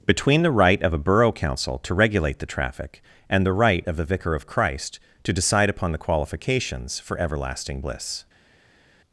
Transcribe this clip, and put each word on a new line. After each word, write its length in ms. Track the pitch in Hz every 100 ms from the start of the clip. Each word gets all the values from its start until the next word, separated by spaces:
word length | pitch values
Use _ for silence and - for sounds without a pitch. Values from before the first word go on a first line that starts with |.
| -
Between 340 | - - 151
the 100 | 170
right 300 | 117 90 95
of 120 | 90
a 40 | 80
Borough 340 | 73 101 117
Council 460 | - 76 65 - 64
to 140 | -
regulate 460 | 90 110 104 76 65
the 80 | -
traffic 560 | - 64 - - - _ _ _
and 160 | 95
the 80 | 95
right 340 | 92 117 87
of 120 | 90 80
the 80 |
Vicar 280 | 80 92 87
of 140 | 78 -
Christ 540 | - 98 67 - - _ _
to 80 | -
decide 360 | 92 - 104 104
upon 220 | - 87
the 80 | 80
qualifications 1000 | - 80 71 90 - 131 - - 62 -
for 200 | - 98
Everlasting 640 | 85 73 67 64 - 67
Bliss? 460 | 67 - - - - _ _ _ _ _ _ _ _